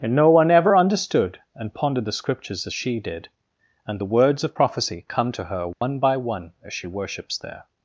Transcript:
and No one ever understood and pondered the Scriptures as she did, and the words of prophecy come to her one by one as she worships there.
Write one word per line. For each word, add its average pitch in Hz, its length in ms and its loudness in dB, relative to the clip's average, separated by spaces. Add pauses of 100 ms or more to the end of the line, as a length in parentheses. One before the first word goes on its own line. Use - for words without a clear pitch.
and 117 140 -2
No 151 140 6
one 160 200 6
ever 170 260 6
understood 180 640 2 (160)
and 110 180 -10
pondered 131 320 -2
the 104 60 -4
Scriptures - 540 -6
as - 80 -10
she 120 280 -4
did, 82 300 -8 (580)
and 104 120 -6
the 101 60 -4
words 127 400 4
of - 100 -6
prophecy 117 560 -2
come 120 240 -2
to 117 140 -8
her 90 220 -4
one 131 320 -6
by 135 160 2
one 110 360 -6 (120)
as 85 100 -12
she - 140 -10
worships 95 500 -8
there. - 280 -14 (180)